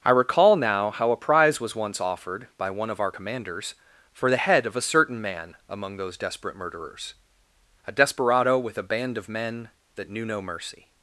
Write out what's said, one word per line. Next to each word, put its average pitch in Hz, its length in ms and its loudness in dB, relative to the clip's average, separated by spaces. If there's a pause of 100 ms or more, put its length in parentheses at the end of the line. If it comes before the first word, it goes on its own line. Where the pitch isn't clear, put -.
I 123 60 4
recall 170 460 6
now 104 340 0
how 117 220 0
a 117 60 2
prize 151 420 4
was 117 160 -8
once 107 260 -6
offered 92 460 -6 (100)
by 98 140 -4
one 107 180 -6
of 104 100 -8
our 101 120 -2
commanders 95 640 -10 (380)
for 127 180 0
the 127 60 4
head 151 280 4
of 113 120 -4
a 123 40 -2
certain 131 400 2
man 87 340 -8 (140)
among 98 280 -10
those 92 200 -8
desperate 95 380 -8
murderers, 82 600 -12 (720)
a - 60 -10
desperado 127 680 4
with 120 200 -4
a 104 60 -6
band 113 340 -4
of 101 100 -8
men 113 440 -8 (260)
that 95 120 -10
knew 110 160 -8
no 107 160 -4
mercy. - 520 -12 (100)